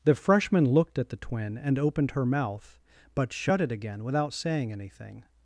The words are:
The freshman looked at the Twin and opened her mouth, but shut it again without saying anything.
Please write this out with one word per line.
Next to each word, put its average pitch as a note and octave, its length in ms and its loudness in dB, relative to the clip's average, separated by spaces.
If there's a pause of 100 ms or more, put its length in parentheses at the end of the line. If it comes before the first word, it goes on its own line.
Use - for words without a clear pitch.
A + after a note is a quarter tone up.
The D3 120 6
freshman F#3+ 520 4
looked D3+ 300 2
at B2+ 120 -4
the - 60 -8
Twin A2 440 -6
and C#3 180 0
opened D3 340 0
her C3+ 140 -2
mouth, A#2+ 540 -4 (340)
but C3 180 -2
shut F#3+ 300 0
it C#3 100 -2
again G#2+ 320 -8
without C#3+ 300 -2
saying D3+ 380 -4
anything. G#2 540 -14 (200)